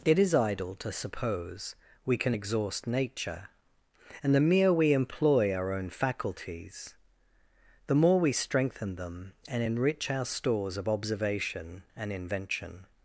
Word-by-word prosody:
It 160 -2 +5
is 195 -3 +4
idle 100 - +1
to - - -7
suppose 85 -1 -5 0.3
we 125 -2 +2
can 125 0 +1
exhaust 105 -1 -3
nature; 125 +1 -3 0.7
and 140 0 +4
the - - +6
mere 185 +5 +6
we 160 -4 +5
employ 130 -5 +3
our 95 0 -2
own 95 -1 -5
faculties, 90 -5 -6 0.9
the - - +2
more 170 +5 +6
we 160 -5 +3
strengthen 125 -7 -1
them 90 +1 -11
and 120 -2 -2
enrich 125 +7 0
our 135 -2 -1
stores 105 -7 -2
of 100 +1 -5
observation 100 -4 -3
and 105 -2 -6
invention. 95 -1 -6
110 Hz, 140 wpm, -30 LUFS, 95-135 Hz, 0.9 s, the